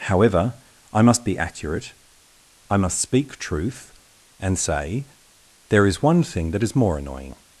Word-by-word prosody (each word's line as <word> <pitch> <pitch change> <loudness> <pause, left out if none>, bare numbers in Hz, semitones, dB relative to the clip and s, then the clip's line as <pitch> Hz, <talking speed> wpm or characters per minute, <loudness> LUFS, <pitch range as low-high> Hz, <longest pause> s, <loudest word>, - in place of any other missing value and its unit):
However, 115 +2 +3 0.4
I 110 +1 +4
must 120 0 +6
be 100 -5 -2
accurate, - - -6 0.8
I 100 - +3
must 95 -2 +1
speak 130 +1 0
truth, - - -6 0.5
and 95 -1 -2
say 85 - -2 0.6
there 100 -2 +6
is 100 -2 0
one 165 +4 +5
thing 80 - -5
that 100 - -2
is 110 - -2
more 105 - +2
annoying. 70 -1 -12
100 Hz, 150 wpm, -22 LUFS, 90-120 Hz, 0.8 s, must